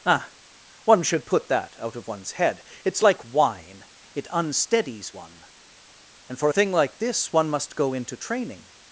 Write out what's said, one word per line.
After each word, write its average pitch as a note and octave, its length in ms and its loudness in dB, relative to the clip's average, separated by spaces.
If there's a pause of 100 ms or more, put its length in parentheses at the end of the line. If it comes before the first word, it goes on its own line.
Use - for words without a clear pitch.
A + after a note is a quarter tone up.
ah! D#3+ 240 2 (560)
one G#3 180 6
should D#3 220 0
put - 220 0
that A2 320 -2
out A#2 160 -6
of A#2 120 -10
one's G2+ 260 -10
head. C#3 300 -2 (200)
It's - 200 0
like G3+ 200 4
wine G#2 640 -2 (280)
it C#3+ 180 -8
unsteadies D#3 840 -2
one. E2+ 320 -18 (840)
And B2+ 100 -10
for D3 120 4
a D3+ 40 6
thing G3 220 2
like D#3+ 280 2
this - 340 -2
one D#3+ 160 4
must D3 260 -4
go C3+ 180 0
into B2+ 240 -6
training. E3+ 500 -8 (240)